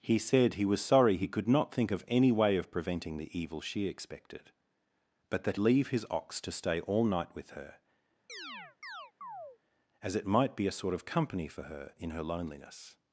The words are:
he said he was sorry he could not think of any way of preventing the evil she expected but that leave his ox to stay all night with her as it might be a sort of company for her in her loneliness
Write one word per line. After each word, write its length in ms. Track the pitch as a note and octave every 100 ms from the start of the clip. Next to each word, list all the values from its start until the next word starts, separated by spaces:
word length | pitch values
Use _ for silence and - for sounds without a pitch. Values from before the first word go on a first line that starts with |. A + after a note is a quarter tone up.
he 160 | - A2
said 380 | - C3 B2
he 100 | -
was 160 | G2+ G2+
sorry 340 | - C3+ A#2+
he 120 | F#2 F#2
could 200 | G#2+ G2+
not 240 | C#3 -
think 200 | - A2
of 120 | F#2+ -
any 240 | B2 C3
way 260 | A2 G#2+ F#2+
of 140 | E2
preventing 460 | F2 E2+ F2 E2 D#2
the 120 | D#2 F2+
evil 240 | D#2 D#2
she 240 | - G#2+ G2
expected 640 | - - - _ - - _ _ _ _ _ _ _ _
but 160 | A2
that 140 | G#2+ G2
leave 300 | G#2+ C3+ C#3
his 160 | A#2+ G#2
ox 300 | E2 - -
to 100 | -
stay 280 | - F#2+ E2+
all 220 | E2 G#2
night 320 | A2+ F2+ E2+
with 160 | E2 -
her 280 | - C#2+ - _ _ _ _ _ - A5 A#5+ F#5 _ B5 - C#5 _ C6+ G5+ D#5 A#4+ _ _ _ _
as 140 | G2+ G2
it 100 | -
might 300 | G#2+ C3+ -
be 100 | G2
a 60 |
sort 220 | - F#2+
of 120 | F2 -
company 400 | E3+ D3+ F#2+ D#2
for 180 | -
her 300 | D2 D2 C#2+ _
in 120 | E2
her 140 | D#2+
loneliness 720 | D#2+ E2+ E2 C#2+ C2+ - - _ _